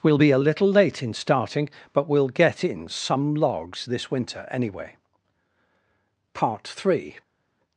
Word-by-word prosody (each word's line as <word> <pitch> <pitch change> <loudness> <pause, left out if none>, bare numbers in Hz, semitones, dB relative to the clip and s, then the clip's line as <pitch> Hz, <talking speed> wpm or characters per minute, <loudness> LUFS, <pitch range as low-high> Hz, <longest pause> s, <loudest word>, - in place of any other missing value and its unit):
We'll 155 -3 +6
be 150 0 +6
a 130 - +5
little 155 +8 +3
late 200 -9 +4
in 115 -5 -6
starting, 145 +1 -1 0.2
but 140 0 +1
we'll 145 -2 +3
get 165 +7 +3
in 85 - -4
SOME 140 - -1
logs 125 - -2
this 125 +4 -6
winter, 125 -5 -5
anyway." 120 -6 -6 1.4
PART - - -3
three. - - -2
140 Hz, 140 wpm, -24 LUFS, 125-150 Hz, 1.4 s, We'll